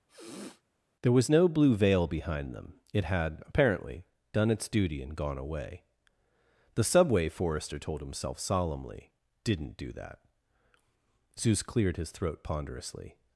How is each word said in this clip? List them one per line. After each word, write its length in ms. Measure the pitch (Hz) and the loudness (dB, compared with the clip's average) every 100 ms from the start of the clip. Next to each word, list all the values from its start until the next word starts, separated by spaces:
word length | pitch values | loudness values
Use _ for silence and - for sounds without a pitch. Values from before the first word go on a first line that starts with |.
| _ - 339 185 - - _ _ _ _ | _ -20 -16 -12 -14 -16 _ _ _ _
There 100 | 127 | 4
was 180 | 123 120 | 4 6
no 200 | 151 180 | 6 6
blue 260 | 160 147 | 6 4
veil 320 | 104 101 95 82 | 6 6 6 2
behind 480 | 80 92 76 67 | -2 -4 -6 -6
them. 260 | 55 50 - _ | -10 -14 -20 _
It 120 | 104 | -4
had, 380 | 80 92 80 78 - | 0 -2 -2 -6 -2
apparently, 600 | - 131 90 - 64 - _ _ | 2 4 2 -6 -12 -16 _ _
done 180 | 104 110 | 0 2
its 180 | 110 - | 0 0
duty 340 | 110 92 71 | 0 0 -2
and 120 | 64 | -8
gone 240 | 78 73 67 | -6 -4 -4
away. 460 | 69 78 52 - _ _ _ _ _ _ _ _ _ | -6 -8 -8 -14 _ _ _ _ _ _ _ _ _
The 100 | - | -2
subway, 440 | 110 180 175 101 80 | 4 4 6 4 2
Forrester 500 | - 87 78 - 76 | 0 -2 -2 -4 -8
told 220 | - 76 | -6 -6
himself 380 | 71 69 67 65 | -8 -8 -8 -8
solemnly, 720 | - 95 87 69 64 - - _ _ _ | -2 0 0 -4 -10 -14 -18 _ _ _
didn't 320 | - 92 71 - | -2 -2 -4 -10
do 160 | 64 | -12
that. 280 | 57 - - _ _ _ _ _ _ _ _ _ _ _ - | -10 -14 -16 _ _ _ _ _ _ _ _ _ _ _ -2
Zeus 240 | 117 101 | 0 0
cleared 340 | - 123 95 82 | 0 0 0 0
his 140 | 80 | -8
throat 320 | - 87 76 | -4 -6 -6
ponderously. 760 | - 78 69 64 - - - _ _ | -6 -6 -6 -10 -12 -14 -16 _ _